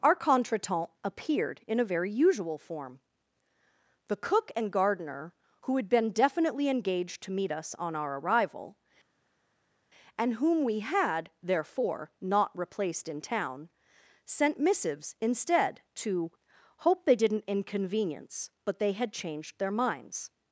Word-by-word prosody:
Our 300 +5 +9
contretemps 225 - +2
appeared 200 - -2
in 225 +2 +1
a 245 - +4
very 180 -1 -1
usual 220 - +3
form. 140 -4 -10 1.1
The 210 - 0
cook 420 - +1
and 220 -3 -1
gardener, 175 -6 0 0.3
who 260 - -1
had 260 -8 -1
been 230 -2 +4
definitely 285 - +3
engaged 190 -9 -1
to 190 - -7
meet 195 -2 -1
us 155 0 -5
on 170 -2 -4
our 145 -2 -3
arrival, 210 +10 +1 1.4
and 235 +1 +1
whom 310 +4 +3
we 215 -3 0
had, 220 - +1
therefore, 175 - -1
not 200 +2 +3
replaced 175 -1 -4
in 150 -2 -6
town, 155 - -4 0.6
sent 290 -1 +1
missives 290 - 0
instead, 245 +10 +2
to 175 -6 -2 0.5
"hope 360 +2 +3
they 260 -4 +7
didn't 215 -2 +2
inconvenience, 200 -3 -3
but 200 0 -3
they 205 -1 +2
had 235 +1 -2
changed 155 -5 -7
their 195 0 -1
minds". 245 +4 -2
205 Hz, 135 wpm, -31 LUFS, 170-250 Hz, 1.4 s, Our